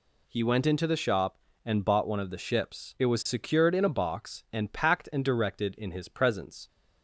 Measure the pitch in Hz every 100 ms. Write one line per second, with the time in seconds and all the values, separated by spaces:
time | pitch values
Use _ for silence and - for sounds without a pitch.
0 | _ _ _ 117 117 123 147 151 165 160
1 | - 98 92 _ _ _ 117 107 98 104
2 | 98 104 95 90 - 117 - - - -
3 | 127 117 - 123 - 156 165 180 196 117
4 | 87 87 - - _ 113 104 - 156 175
5 | - 143 135 120 101 - 101 - 104 90
6 | 85 - 127 101 67 - - _ _ _